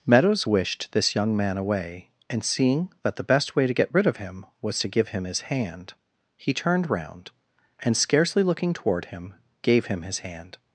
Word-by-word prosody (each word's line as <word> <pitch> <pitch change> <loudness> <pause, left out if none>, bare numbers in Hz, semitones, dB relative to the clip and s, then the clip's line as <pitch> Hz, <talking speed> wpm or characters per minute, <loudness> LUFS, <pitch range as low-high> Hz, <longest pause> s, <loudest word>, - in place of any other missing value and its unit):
Meadows 185 - +6
wished 100 -4 0
this - - +3
young 105 +1 +1
man 100 -2 -1
away, 95 -3 -4 0.2
and 115 -6 -4
seeing 135 - +1
that - - -2
the - - -7
best 135 +1 +2
way 140 -3 +4
to 125 - -1
get - - +1
rid 190 +2 +4
of 170 - +2
him 95 -1 -12 0.2
was 105 - -2
to 110 - 0
give 110 +3 0
him 95 -4 -5
his 90 -1 -3
hand, 95 - -6 0.4
he 140 - -2
turned 175 +4 0
round, 85 +1 -5 0.5
and, 115 -2 +1
scarcely 165 - +4
looking 175 -1 0
toward 90 - -2
him, 90 +3 -14 0.3
gave 120 -1 +4
him 95 -5 -4
his 95 +3 -5
hand. 90 -1 -13
110 Hz, 195 wpm, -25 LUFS, 95-140 Hz, 0.5 s, Meadows